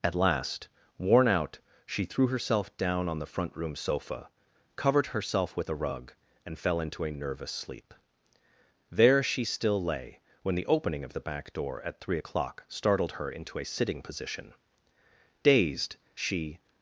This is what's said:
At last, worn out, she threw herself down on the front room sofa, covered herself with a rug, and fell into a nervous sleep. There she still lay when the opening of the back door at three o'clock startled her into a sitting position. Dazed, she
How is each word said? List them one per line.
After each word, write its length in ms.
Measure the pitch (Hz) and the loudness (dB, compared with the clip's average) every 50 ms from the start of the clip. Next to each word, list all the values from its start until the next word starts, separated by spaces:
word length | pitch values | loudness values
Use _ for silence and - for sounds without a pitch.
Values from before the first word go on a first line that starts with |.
| - | 0
At 120 | 87 78 | 2 2
last, 520 | 87 92 92 78 67 64 - - - - - _ _ _ _ _ | 4 4 4 4 2 -2 -6 -10 -10 -14 -18 _ _ _ _ _
worn 300 | - 90 92 110 123 127 | -4 4 6 6 8 8
out, 320 | 120 98 85 76 - - - _ _ _ _ _ | 6 4 2 0 -2 -6 -18 _ _ _ _ _
she 200 | - - - 98 | -8 -4 -4 -4
threw 220 | 87 - - 135 | -2 2 2 2
herself 480 | 123 131 120 - - 117 104 98 - _ | 2 2 -4 0 0 0 0 0 -4 _
down 320 | - 95 90 90 90 90 87 | -4 -2 0 0 0 0 -2
on 100 | 80 78 | -2 -4
the 80 | 76 | -6
front 280 | - - - 90 - - | -4 -4 -4 -4 -4 -4
room 200 | - 85 80 76 | -6 -6 -6 -6
sofa, 540 | - - - 76 71 - - 62 60 - - _ _ _ _ _ _ _ _ _ | -4 -2 -2 -2 -2 -2 -6 -10 -10 -10 -16 _ _ _ _ _ _ _ _ _
covered 320 | - - 139 139 147 135 | 0 0 2 2 2 0
herself 480 | - - 113 98 - - 98 92 - - | 0 -4 -4 -4 0 0 0 0 0 -2
with 140 | - 80 - | -4 -4 -2
a 60 | 78 | -2
rug, 380 | 73 78 71 67 64 62 62 - _ _ _ _ _ _ | -4 -2 -4 -4 -8 -12 -16 -20 _ _ _ _ _ _
and 120 | 87 82 | -12 -12
fell 220 | - - 95 85 85 | -2 0 0 0 0
into 240 | 82 78 - - 85 | -2 -4 -4 -4 -4
a 80 | 78 | -4
nervous 400 | 76 71 71 69 67 71 67 - | -4 -6 -6 -6 -6 -6 -8 -10
sleep. 420 | - - - - 64 - _ _ - _ _ _ _ _ _ _ _ _ _ _ _ _ _ _ _ _ _ _ | -8 -10 -10 -10 -12 -14 _ _ -20 _ _ _ _ _ _ _ _ _ _ _ _ _ _ _ _ _ _ _
There 300 | - 92 113 123 135 139 | 6 8 8 8 8 6
she 220 | 131 - - 135 117 | 2 0 -2 -2 -2
still 400 | - - - - 107 104 98 90 | -4 -4 -2 0 0 0 0 0
lay 360 | 85 76 65 64 60 - _ _ _ _ _ | -2 -4 -4 -6 -12 -18 _ _ _ _ _
when 140 | _ 95 92 | _ 0 0
the 100 | 90 - | 0 2
opening 380 | - 156 156 - 87 78 71 69 | 2 0 2 2 -2 -4 -4 -6
of 100 | 64 - | -8 -8
the 60 | 73 | -8
back 320 | - 80 73 73 - - | -6 -6 -6 -6 -8 -8
door 300 | _ 80 73 69 65 55 | _ -4 -4 -4 -6 -6
at 180 | - 85 - _ | -8 -10 -10 _
three 180 | - - 92 | -4 -2 -2
o'clock 480 | 78 - - - 87 71 65 - - - _ | -2 -2 -4 -2 -2 -2 -2 -6 -16 -18 _
startled 440 | - - - 107 101 95 90 80 | -14 0 2 2 4 4 2 -2
her 180 | - - 73 69 | -2 -6 -8 -8
into 280 | 67 82 82 - - 78 | -6 -8 -12 -8 -8 -8
a 60 | 69 | -6
sitting 380 | - - - 123 - 76 69 | -6 -2 -2 -2 -2 -2 -6
position. 520 | 67 - 78 - 67 - - - - - - _ _ _ _ _ _ _ _ _ _ _ _ _ _ _ _ _ | -8 -12 -10 -10 -8 -8 -8 -10 -12 -16 -20 _ _ _ _ _ _ _ _ _ _ _ _ _ _ _ _ _
Dazed, 540 | _ 143 139 123 92 76 67 65 - - - _ _ _ _ | _ 8 8 8 6 2 0 -4 -8 -8 -10 _ _ _ _
she 460 | - - - 101 87 80 76 78 - _ _ _ _ | -8 -4 -4 -2 -2 -4 -6 -8 -12 _ _ _ _